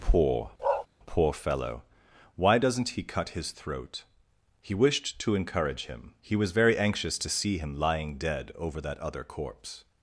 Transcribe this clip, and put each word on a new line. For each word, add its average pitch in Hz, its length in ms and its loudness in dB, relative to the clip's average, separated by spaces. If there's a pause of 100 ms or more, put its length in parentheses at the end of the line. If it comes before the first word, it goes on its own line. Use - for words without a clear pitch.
Poor, 64 480 4 (580)
poor 78 260 4
fellow! 62 480 -4 (540)
Why 101 240 6
doesn't 123 300 2
he 90 140 -6
cut - 260 -4
his - 220 -6
throat? - 520 -10 (580)
He - 120 -6
wished 135 460 2
to 107 160 0
encourage 82 520 -2
him; 64 340 -14
he - 140 -2
was 104 160 2
very 113 260 4
anxious 101 400 0
to - 120 -6
see 101 280 -2
him 73 180 -6
lying 76 440 -2
dead 71 360 -4
over 80 280 -6
that 73 160 -6
other 65 260 -8
corpse. - 600 -10 (160)